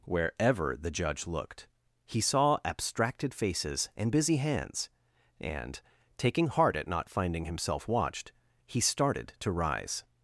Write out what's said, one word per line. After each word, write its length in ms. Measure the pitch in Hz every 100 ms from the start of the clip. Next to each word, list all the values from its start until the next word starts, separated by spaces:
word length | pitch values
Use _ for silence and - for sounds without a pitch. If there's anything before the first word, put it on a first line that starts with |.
Wherever 720 | - 90 82 - 117 113 73
the 160 | 62 82
judge 360 | 78 80 71 -
looked 400 | 80 - - - _ _ _ -
he 80 | 117
saw 380 | - 139 147 147
abstracted 680 | 85 - - - 117 - 139
faces 560 | - 104 87 76 69 -
and 160 | - 113
busy 240 | 147 151
hands, 540 | 151 151 120 - - - _ _ _ _ _
and, 400 | - 73 60 - _ _ _ -
taking 300 | 123 160 165
heart 280 | 160 156
at 100 | 76
not 240 | 78 87 -
finding 360 | - 90 82
himself 420 | 82 82 - 73 -
watched, 460 | 117 76 - - _ _ _ _
he 140 | 120
started 540 | - - 139 76 58 -
to 140 | 107
rise. 520 | 85 80 55 50 - - _